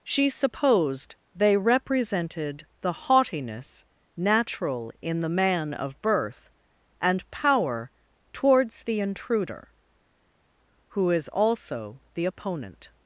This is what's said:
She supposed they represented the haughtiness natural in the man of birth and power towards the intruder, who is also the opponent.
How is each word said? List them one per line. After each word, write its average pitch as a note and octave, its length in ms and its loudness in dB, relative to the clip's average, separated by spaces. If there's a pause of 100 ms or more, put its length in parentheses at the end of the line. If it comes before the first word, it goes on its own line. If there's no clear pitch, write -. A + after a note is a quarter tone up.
She C#4 260 2
supposed G#3 840 2 (180)
they G3+ 240 4
represented G3 1080 0 (160)
the F3+ 120 -2
haughtiness C#3 920 0 (300)
natural E3 840 -2
in E3 200 -2
the E3 80 -2
man F3 440 0
of C3+ 280 -8
birth D#3 500 -2 (500)
and F#3 300 0
power D3+ 600 0 (420)
towards C4 520 2
the G#3+ 160 0
intruder, G3 720 -4 (1160)
who F#3 220 0
is E3 200 0
also C3+ 720 -2 (120)
the E3+ 120 -4
opponent. D#3+ 680 -6 (140)